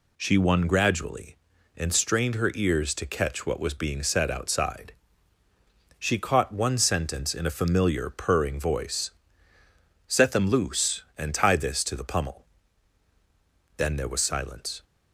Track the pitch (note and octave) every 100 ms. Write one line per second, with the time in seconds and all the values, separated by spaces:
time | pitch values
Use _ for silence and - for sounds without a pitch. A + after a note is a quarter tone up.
0 | _ _ - G2 F2+ F2+ F2 F#2+ G#2 F2
1 | D2+ - - - _ _ _ - E2+ -
2 | - A2+ B2 A2+ A2+ A2 G2 D#2 D2+ -
3 | - - E2 - - - D#2 C#2+ D#2 C#2
4 | C#2+ F#2 D2 B1+ - - D2 - - -
5 | _ _ _ _ _ _ _ _ _ _
6 | - A2+ - C3+ - G2+ A#2 B2+ - F2+
7 | D#2+ C#2+ C#2+ - E2 - F2 F2+ F2+ C2
8 | B1+ - - E2+ C#2+ C#2 E2+ B1+ - -
9 | - _ _ _ _ _ _ _ _ _
10 | _ - B2+ A2+ G2 C3 F#2+ - - -
11 | - - D2+ - G#2 F2+ D2 C2 - B1+
12 | C2 F2+ C#2 - _ _ _ _ _ _
13 | _ _ _ _ _ _ _ - D2+ C#2+
14 | B1+ B1 - C#2+ C2 A1+ - - _ _
15 | _